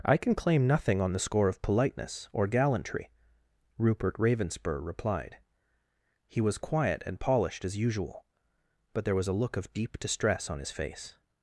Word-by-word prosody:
"I - - +6
can 240 - +2
claim 165 -9 +4
nothing 140 -8 +3
on 95 -1 +1
the 95 - -1
score 105 0 +3
of 95 - -2
politeness - - 0
or 100 - +2
gallantry," 125 +1 +1 0.7
Rupert 110 -4 +2
Ravenspur 110 -5 +1
replied. - - -4 0.9
He - - -5
was 105 -3 +2
quiet 155 +10 0
and 95 -1 -7
polished 130 -6 +1
as 95 +2 -4
usual, 110 -3 -2 0.7
but - - -2
there 100 - +1
was 95 0 0
a 95 - 0
look 115 +4 -1
of 100 0 -6
deep 110 +3 -5
distress - - 0
on - - -5
his 70 - -6
face. - - -8
105 Hz, 170 wpm, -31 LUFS, 95-125 Hz, 0.9 s, I